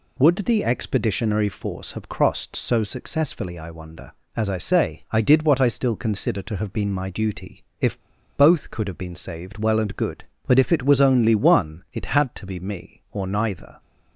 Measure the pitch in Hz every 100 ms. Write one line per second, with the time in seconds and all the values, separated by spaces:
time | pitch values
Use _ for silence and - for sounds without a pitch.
0 | _ - 139 175 202 220 117 123 - 127
1 | 107 - 110 107 104 - 107 87 90 113
2 | - - 139 - - - - 117 104 -
3 | - 156 156 - 90 87 82 80 80 80
4 | - _ _ - 101 92 - 180 95 76
5 | - 113 110 151 156 127 123 - 127 107
6 | 113 101 - 98 - 95 104 110 101 95
7 | 95 92 107 - 92 - _ _ 123 -
8 | _ _ _ - 151 175 - - 101 87
9 | 92 87 - 82 92 107 110 110 104 -
10 | 104 78 - _ - 127 127 165 135 131
11 | 135 127 113 107 139 156 78 78 _ -
12 | - 139 139 - 95 90 95 95 - _
13 | _ 104 95 101 113 90 - - _ _
14 | _